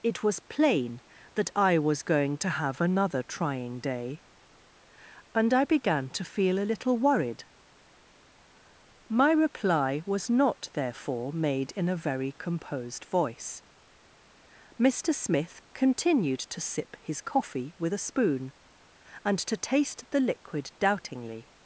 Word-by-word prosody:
It 230 -1 -1
was 210 -4 +2
plain 135 - +1 0.3
that 210 - 0
I 190 -4 +6
was 150 -2 +2
going 145 -3 +1
to 190 +5 -1
have 140 -5 -2
another 180 -5 +2
trying 125 -4 -4
day; 125 +3 -5 1.1
and 225 +2 +4
I 255 +1 +6
began 205 - +2
to - - -5
feel 185 0 +1
a 200 - 0
little 240 +3 +1
worried. 245 - +2 1.6
My 260 +7 +5
reply 175 - +2
was 200 +3 -2
not, 250 +2 +2
therefore, 130 -1 -4
made 140 -5 -1
in 185 -4 -1
a 180 -2 -1
very 135 -4 -2
composed 145 -7 -6
voice. 165 -10 -2 1.1
Mister 265 +6 +3
Smith 165 - -1
continued 260 - +3
to - - -6
sip - - -4
his 155 -2 -6
coffee 150 - -3
with 165 0 -2
a 205 - -2
spoon, 135 - 0 0.7
and 205 -1 +2
to 220 - -1
taste 275 +6 0
the 280 - +2
liquid 150 - -3
doubtingly. 125 - -2
170 Hz, 130 wpm, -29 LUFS, 135-225 Hz, 1.6 s, I